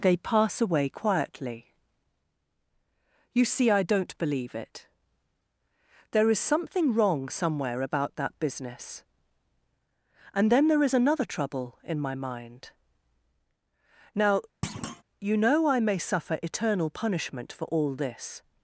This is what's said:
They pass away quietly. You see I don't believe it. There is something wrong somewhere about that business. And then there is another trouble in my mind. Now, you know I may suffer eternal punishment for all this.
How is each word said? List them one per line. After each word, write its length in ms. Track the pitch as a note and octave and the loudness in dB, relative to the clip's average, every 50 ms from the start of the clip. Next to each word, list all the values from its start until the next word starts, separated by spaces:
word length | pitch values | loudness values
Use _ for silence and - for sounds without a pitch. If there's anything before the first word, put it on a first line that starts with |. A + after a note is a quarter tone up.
They 160 | - F#3 F3+ | 4 4 2
pass 440 | F3 - - A3+ G#3+ A3 G#3 - - | 2 0 0 2 2 2 2 0 -2
away 280 | A#3+ F#3 E3+ D3 C#3+ C3+ | 0 0 2 0 0 -2
quietly. 840 | - - - G#3+ F#3+ E3 C#3+ - - - C3+ B2 A#2 A#2 _ _ _ _ _ _ _ _ _ _ _ _ _ _ _ _ _ _ _ _ _ _ _ _ _ _ _ _ _ _ _ _ _ _ _ | -4 -4 -2 0 0 0 -2 -4 -6 -10 -8 -8 -8 -10 _ _ _ _ _ _ _ _ _ _ _ _ _ _ _ _ _ _ _ _ _ _ _ _ _ _ _ _ _ _ _ _ _ _ _
You 120 | A#3+ B3 | 2 2
see 240 | - - - B3+ A3+ | 2 2 2 4 4
I 140 | G#3 G3+ F#3 | 4 4 2
don't 340 | F3 G#3 G3 F#3 - - | 2 0 0 0 -4 -4
believe 380 | _ E3+ D3+ D3 C3 B2 B2 - | _ -2 -2 -2 -2 -4 -6 -8
it. 320 | A2+ A2 _ _ - - _ _ _ _ _ _ _ _ _ _ _ _ _ _ _ _ _ _ _ _ _ _ - _ _ | -10 -10 _ _ -20 -20 _ _ _ _ _ _ _ _ _ _ _ _ _ _ _ _ _ _ _ _ _ _ -20 _ _
There 220 | - G#3+ A3 A3+ | 2 4 4 4
is 80 | A3 G#3+ | 2 2
something 540 | - - D4 E4+ E4+ - - F#4+ E4 C4+ G#3+ | 2 0 0 0 0 -2 -2 0 2 2 4
wrong 360 | A3+ G#3+ G3 E3 C#3 C3 C3 | 4 4 4 2 0 -2 -6
somewhere 540 | - - F3+ E3 D#3 D3 C#3 B2 A#2+ B2+ C3+ | -6 -2 -2 0 0 0 -2 -2 -2 -2 -2
about 320 | C3+ - C#3+ C#3+ - _ | -2 0 -2 -2 -2 _
that 220 | - C#3 - - _ | -4 -6 -6 -4 _
business. 680 | D#3+ C#3 - - C3+ B2 B2 - - - - - _ _ _ _ _ _ _ _ _ _ _ _ _ _ _ _ _ _ _ _ _ _ _ _ - - - | -4 -4 -4 -6 -10 -12 -12 -14 -16 -16 -16 -18 _ _ _ _ _ _ _ _ _ _ _ _ _ _ _ _ _ _ _ _ _ _ _ _ -20 -4 0
And 180 | G3 G#3+ G#3+ | 2 4 4
then 180 | A#3 C4+ D4+ D#4 | 6 6 6 4
there 120 | D#4 D4 | 4 4
is 140 | D4 C4 C4+ | 4 4 4
another 300 | B3 A#3+ C4+ D#4 D4+ A#3+ | 4 4 2 2 0 -2
trouble 520 | - - - C#3+ - - C3 B2+ A#2+ - _ - | -6 -4 -6 -4 -4 -4 -6 -6 -8 -12 _ -8
in 160 | - D#3+ D3+ | -6 -4 -4
my 160 | C#3+ C3+ C3+ | -2 -4 -4
mind. 560 | C3+ C3+ C3 B2 A#2+ A#2+ A#2 A#2+ A#2+ - - _ _ _ _ _ _ _ _ _ _ _ _ _ _ _ _ _ _ _ _ _ _ _ _ _ _ - _ _ | -6 -6 -6 -8 -8 -10 -14 -18 -20 -20 -20 _ _ _ _ _ _ _ _ _ _ _ _ _ _ _ _ _ _ _ _ _ _ _ _ _ _ -20 _ _
Now, 260 | G3+ G#3 G#3 G3+ G3 - _ _ _ - - - - - - - - _ _ _ _ | 0 2 2 2 0 -2 _ _ _ -8 -8 -8 -10 -12 -12 -12 -16 _ _ _ _
you 200 | G3+ G3+ A3 G#3 | -2 0 0 2
know 280 | G#3+ A#3 C#4+ D#4+ D#4+ | 4 4 4 4 2
I 140 | D4+ C4 B3 | 2 2 2
may 180 | A3+ G#3+ G3 F3 | 2 0 0 -2
suffer 400 | - - G#3 E3+ - - E3 - | -2 -2 -2 -4 -2 -4 -4 -4
eternal 480 | - E3+ - - A3 A3+ G#3 F#3+ E3 D#3 | -4 -6 -4 -2 -2 0 0 0 0 -2
punishment 640 | _ - - A3 G3 D#3 - - - B2 A#2+ - | _ -4 -2 -2 -2 -2 -4 -6 -8 -10 -10 -10
for 120 | - - E3 - | -8 -10 -6 -2
all 260 | E3 D#3+ D3+ C#3+ C3+ | 0 0 0 0 -2
this. 480 | B2+ D3 B2+ A#2 - - - - - _ _ _ _ | -2 -4 -4 -4 -10 -16 -16 -16 -18 _ _ _ _